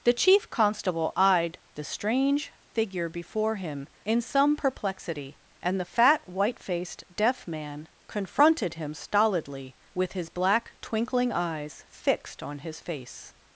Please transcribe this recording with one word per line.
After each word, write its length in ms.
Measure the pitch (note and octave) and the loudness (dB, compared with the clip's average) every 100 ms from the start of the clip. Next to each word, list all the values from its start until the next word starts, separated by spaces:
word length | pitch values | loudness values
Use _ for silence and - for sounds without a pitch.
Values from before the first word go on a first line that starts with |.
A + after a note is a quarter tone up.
The 100 | - | 2
chief 360 | A#3+ - G4 - | 4 6 6 4
constable 640 | - G#3 G#3 F#3+ E3 D#3+ | 2 2 2 -2 0 -2
eyed 440 | - F#3+ F3+ E3+ - _ | 4 4 4 2 -6 _
the 80 | - | -10
strange 680 | D3 - G#3 B3+ C4+ C#4+ - - _ | -10 -6 -2 2 2 0 -2 -16 _
figure 340 | - A3 F#3 E3+ | -2 -2 -2 -4
before 480 | E3+ E3+ G#3+ G#3+ | -6 -6 -2 -2
him 320 | G#3 F3 C#3+ C#3 _ | -2 -4 -6 -10 _
in 160 | G3+ A#3 | 0 0
some 360 | - C#4 C#4+ | 2 2 2
perplexity, 840 | D4 C4+ - G3+ F#3+ - D3+ C#3 - _ _ | 2 0 0 -4 -4 -6 -6 -8 -14 _ _
and 180 | F3+ F#3+ | -2 -2
the 120 | F3 | -2
fat 360 | - B3 D4+ - | 4 4 4 -2
white 300 | F#3 G#3 B3 | -2 -2 -2
faced 460 | - F3 F3+ - - | -4 -4 -4 -10 -14
deaf 320 | - G#3+ B3+ - | 0 0 0 -8
man 400 | D#3+ D3 D3 D#3+ _ - | -8 -8 -10 -12 _ -10
confronted 680 | G#3 F#3+ - D#4 D#4+ F#3+ | -6 -4 4 4 4 -2
him 200 | D#3+ D3+ | -4 -6
stolidly, 800 | D3+ - G#3 A3 F#3 - C#3 C3 - _ | -8 -2 2 2 0 -4 -10 -10 -16 _
with 200 | F3+ F3+ | -4 -2
his 180 | F#3+ D#3+ | -2 -6
black 400 | F3 F#3 A3 - - | -2 2 2 -2 -18
twinkling 500 | - A3 A#3 B3 B3 | -4 -2 0 0 0
eyes 540 | A#3 F3 D#3 D3+ - - | 0 -2 -4 -6 -12 -20
fixed 540 | - - - - - | -2 0 0 -4 -10
on 180 | C#3+ D3 | -8 -8
his 200 | D#3 D3+ | -8 -10
face. 560 | - D3+ A#2+ - - - _ | -8 -8 -8 -16 -20 -20 _